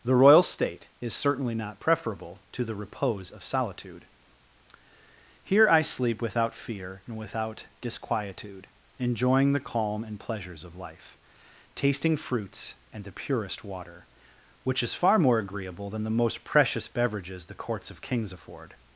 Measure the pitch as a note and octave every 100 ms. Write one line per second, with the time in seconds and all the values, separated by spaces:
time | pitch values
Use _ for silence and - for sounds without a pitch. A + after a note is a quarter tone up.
0 | B2 B2+ C3+ D#3 F3+ - G#2+ E2+ - _
1 | A#2+ - C#3+ C3 B2+ A2+ G#2+ G#2 - D#3+
2 | A#2+ E2 E2+ F#2 _ - A2+ G2+ G#2 -
3 | C3+ G#2 F#2 G#2 - C3 A2+ - F#2 F2
4 | - _ _ _ _ _ _ - - -
5 | - - - - - G3+ A3 D#3+ D#3 -
6 | B2 G#2+ A2+ A#2 A#2 - - G#2 F#2 F#2+
7 | - A2 A2 A2+ A2 A2+ - _ B2 -
8 | - A2+ G#2 F#2+ G#2+ G2 - _ _ -
9 | B2 A2+ B2 C3 C#3 C#3 - A#2 G#2+ G#2+
10 | A2+ G#2 - G#2+ F#2 D#2+ E2+ E2+ E2+ D#2+
11 | - - _ - - - - - C#3 C#3
12 | E3 D#3 - A#2+ G2 - - - _ A2
13 | G2 - - B2+ G2 - G2+ F#2 F2 F2
14 | - _ - - _ _ B2+ C3 A#2+ -
15 | F3+ G#3+ C#3 A#2 G2 G2 F#2 F2+ G2+ G#2+
16 | A2 A2+ A#2 - - D3 C3+ A#2 - A#2+
17 | A#2+ G#2 F#2 F#2 E2 F#2 - A2 - F#2
18 | - B2 G#2 F2+ - E2 D#2+ - -